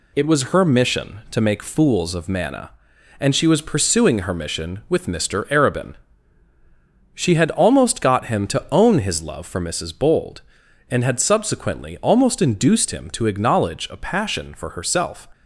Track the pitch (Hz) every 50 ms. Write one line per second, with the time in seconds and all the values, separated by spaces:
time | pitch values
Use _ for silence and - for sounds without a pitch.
0 | _ _ _ 143 143 151 160 143 131 - - 180 190 165 120 123 127 - - -
1 | - - - 104 - - - 123 110 107 104 - - - - - 156 147 117 92
2 | 82 82 92 87 80 - 95 92 85 69 67 - - - - _ _ _ _ _
3 | _ _ - - 143 139 139 - 165 165 160 151 - - - 147 - - - 226
4 | 240 190 120 101 87 101 92 82 76 76 - - 80 85 92 107 - - 175 175
5 | - - 85 78 - - - 98 - - 143 147 143 107 78 80 - - - -
6 | _ _ _ _ _ _ _ _ _ _ _ _ _ _ _ _ _ _ _ _
7 | _ _ _ - - - 175 156 170 156 - 143 160 214 269 277 254 233 - -
8 | - 135 131 - - - 113 104 101 95 - 135 - - 135 160 214 240 220 143
9 | 95 98 85 78 80 78 69 71 - - - 95 87 82 82 - 85 82 80 -
10 | 127 156 160 101 - - - - _ - _ _ _ _ _ _ _ _ 123 120
11 | 120 131 123 - - - 202 226 214 - - - - - 82 - 71 78 85 -
12 | - 131 196 240 277 240 - - 185 135 107 95 - 147 214 220 - - - 69
13 | 64 - - - 117 110 95 95 104 123 170 190 127 85 80 - - - - -
14 | - - - 190 220 202 - - 71 71 73 - - 80 - 87 82 - - 117
15 | 82 71 - - - - - _ _